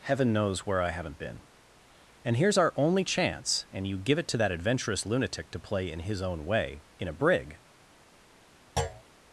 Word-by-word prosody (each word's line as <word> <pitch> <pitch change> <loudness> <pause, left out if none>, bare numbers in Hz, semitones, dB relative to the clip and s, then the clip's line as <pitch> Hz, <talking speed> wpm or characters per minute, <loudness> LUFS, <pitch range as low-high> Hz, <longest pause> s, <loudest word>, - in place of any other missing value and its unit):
"Heaven 135 -4 +3
knows 100 -5 0
where 95 -3 +1
I 90 - +1
haven't 85 +1 -7
been. - - -10 0.8
And 115 0 +1
here's 200 +7 +5
our 175 -4 +6
only 170 +8 +4
chance, - - +1
and 95 0 -6
you 95 0 -3
give 120 - +2
it 175 - -2
to 125 - 0
that 105 -4 +3
adventurous 110 +3 0
lunatic 120 0 -2
to - - -8
play 95 -3 -3
in 80 +2 -9
his 100 +2 -5
own 90 -5 -5
way, - - -1 0.2
in - - -5
a - - -5
brig!" - - +2
105 Hz, 180 wpm, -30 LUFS, 95-130 Hz, 0.8 s, our